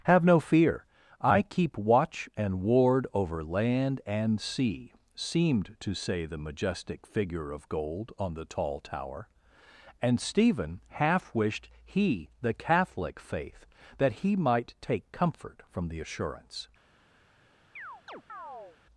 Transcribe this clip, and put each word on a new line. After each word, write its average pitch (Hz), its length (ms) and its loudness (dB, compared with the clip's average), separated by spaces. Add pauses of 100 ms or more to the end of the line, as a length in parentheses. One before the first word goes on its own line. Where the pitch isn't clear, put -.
"Have 175 180 6
no 175 160 8
fear: 156 480 4 (340)
I 104 220 6
keep - 340 -2
watch 113 580 2
and 95 260 -2
ward 127 520 4
over 82 300 0
land 123 600 0
and 107 380 0
sea," 120 520 -4 (200)
seemed 156 680 0
to 101 140 -4
say 87 320 -4
the 80 140 -8
majestic - 680 -6
figure 85 460 -4
of 78 180 -12
gold 82 480 -4
on 92 160 -4
the 80 120 -8
tall 73 340 -4
tower, 69 500 -10 (720)
and 120 180 2
Stephen 120 680 0
half 165 480 -2
wished 107 340 -2 (160)
he 147 460 -2 (100)
the 117 140 -2
Catholic 165 640 -2
faith, - 480 -10 (300)
that 135 260 0
he 202 120 0
might 120 440 0
take - 320 -6
comfort - 560 -4
from 87 200 -6
the 80 120 -8
assurance. - 720 -10 (2250)